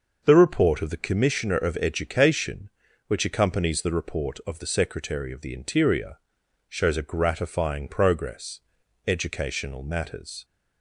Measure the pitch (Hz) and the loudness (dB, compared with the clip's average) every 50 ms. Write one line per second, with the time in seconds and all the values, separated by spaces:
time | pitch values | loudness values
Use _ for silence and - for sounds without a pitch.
0 | _ _ _ _ _ - 147 170 180 170 - - 95 85 76 - - 76 78 - | _ _ _ _ _ 8 10 10 10 8 6 4 4 4 4 0 -2 -6 -6 -8
1 | - - 98 98 123 143 - - - 107 90 - - 87 82 - 85 82 - - | -4 -2 0 2 2 2 0 0 -2 0 0 0 0 0 -2 0 -2 -2 -2 -4
2 | 95 - - 123 139 156 151 - - - - - 101 - _ _ _ _ _ _ | -8 -4 2 4 4 4 4 0 -6 -8 -10 -12 -16 -20 _ _ _ _ _ _
3 | _ _ 107 92 - 95 - - 107 92 - 101 87 82 78 - - 87 82 82 | _ _ -2 -2 -2 -4 2 2 2 2 2 0 0 0 -2 0 -2 0 0 0
4 | - - - 82 73 65 - - - - 78 - 78 - - - 90 - - 78 | -2 -2 -6 -4 -4 -4 -6 -8 -10 -10 -10 -8 -8 -4 0 0 0 0 -2 -10
5 | - - 78 71 69 64 65 71 - 67 64 64 65 - - 156 160 131 87 64 | -6 -6 -6 -6 -6 -8 -10 -10 -10 -10 -10 -10 -10 -2 0 2 2 2 2 0
6 | 53 - - _ _ _ _ _ _ _ _ _ _ _ - - 95 85 76 78 | -2 -8 -16 _ _ _ _ _ _ _ _ _ _ _ -4 0 0 0 0 0
7 | 73 - - 82 85 85 80 - 90 - - - 82 76 73 71 69 - - - | -6 -6 -2 0 0 0 0 -2 -8 -6 -2 -2 -2 -2 -2 -6 -8 -8 0 2
8 | 98 92 85 73 73 64 55 - - - - - _ _ _ _ _ _ _ _ | 4 4 4 2 -2 -8 -10 -12 -14 -14 -14 -16 _ _ _ _ _ _ _ _
9 | _ - 92 82 - 80 - - 76 64 - - - 69 67 65 67 73 82 85 | _ -4 -2 -2 -2 -6 -4 -4 -4 -4 -4 -6 -6 -6 -8 -8 -6 -4 -4 -4
10 | 78 - - - - - - - - _ _ _ _ _ _ _ | -4 -6 -10 -14 -14 -14 -16 -16 -18 _ _ _ _ _ _ _